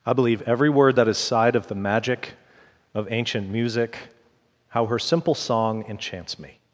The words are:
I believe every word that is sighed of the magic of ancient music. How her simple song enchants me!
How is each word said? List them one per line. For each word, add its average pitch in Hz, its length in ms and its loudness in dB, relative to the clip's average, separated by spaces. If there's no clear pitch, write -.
I 117 80 0
believe 120 300 2
every 123 260 2
word 139 280 6
that 120 120 6
is 107 100 0
sighed 120 380 2
of 107 120 -2
the 104 60 -8
magic 107 600 -2
of 107 180 -4
ancient 113 380 -4
music. 117 480 -2
How 117 160 0
her 117 120 -2
simple 165 360 0
song 113 540 -2
enchants 95 520 -12
me! 73 200 -20